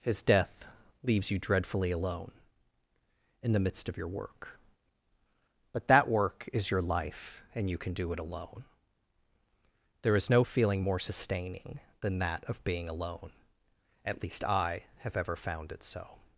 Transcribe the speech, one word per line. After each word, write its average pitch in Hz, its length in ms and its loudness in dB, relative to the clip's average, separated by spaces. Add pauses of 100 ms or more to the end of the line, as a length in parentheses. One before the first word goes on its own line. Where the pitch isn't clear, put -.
His - 220 0
death - 420 2 (380)
leaves 110 260 2
you 98 80 0
dreadfully 95 540 0
alone 87 400 -4 (1120)
in 117 80 2
the 107 80 4
midst 95 280 0
of - 100 -6
your 85 100 -6
work, - 520 -10 (1120)
but 117 160 -4
that 131 200 10
work 104 420 2
is 107 200 0
your 92 100 4
life 85 640 -4 (100)
and 101 160 -2
you 87 80 -2
can 90 160 -4
do 90 180 -4
it 85 60 -4
alone. 85 460 -10 (1400)
There 107 140 4
is 98 120 2
no 123 160 6
feeling 101 380 2
more 92 200 0
sustaining - 800 -4 (180)
than 95 200 -2
that 85 260 -4
of - 180 -8
being 87 240 -4
alone 85 440 -8 (760)
at - 180 -6
least - 220 -4
I 92 400 0 (140)
have - 180 -6
ever 87 180 -2
found 80 380 -8
it - 100 -14
so. - 360 -10 (200)